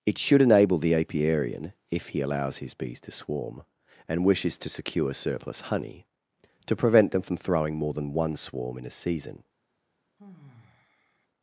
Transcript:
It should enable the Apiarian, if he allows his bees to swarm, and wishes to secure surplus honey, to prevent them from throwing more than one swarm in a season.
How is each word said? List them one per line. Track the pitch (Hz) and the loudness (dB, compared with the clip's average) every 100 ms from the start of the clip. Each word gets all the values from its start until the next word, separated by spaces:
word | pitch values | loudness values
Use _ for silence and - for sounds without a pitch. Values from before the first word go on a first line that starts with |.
It | - - | -2 -2
should | - 139 | 4 6
enable | 127 104 101 87 | 8 8 8 4
the | 82 | 2
Apiarian, | 82 80 76 76 80 62 50 87 - _ | 2 0 0 0 0 -2 -6 -12 -14 _
if | 87 - | -6 -4
he | 76 | -6
allows | 69 71 69 - | -4 -4 -4 -6
his | 65 | -12
bees | - 64 62 | -10 -10 -10
to | - | -12
swarm, | - - 76 57 58 - _ _ - - | -12 -8 -6 -6 -12 -20 _ _ -20 -6
and | 85 | 2
wishes | 92 95 90 - | 2 2 0 -4
to | - | -8
secure | - - 85 71 | -6 -4 -2 -2
surplus | 69 76 65 - 58 | -2 -4 -6 -8 -12
honey, | - 101 55 - _ _ _ _ _ _ - | -6 -6 -6 -16 _ _ _ _ _ _ -4
to | 110 | 0
prevent | 117 113 101 | 6 6 6
them | 95 | 0
from | - 87 | -2 -4
throwing | - 85 78 78 | 0 0 0 -2
more | 76 | -4
than | 73 71 | -4 -4
one | 73 80 76 | -2 -2 -2
swarm | - 65 62 64 | -6 -6 -6 -8
in | 62 | -10
a | |
season. | - 90 82 65 50 _ _ _ _ _ _ _ _ 202 165 143 117 98 _ _ _ _ _ _ _ | -6 -4 -4 -6 -16 _ _ _ _ _ _ _ _ -20 -20 -20 -20 -20 _ _ _ _ _ _ _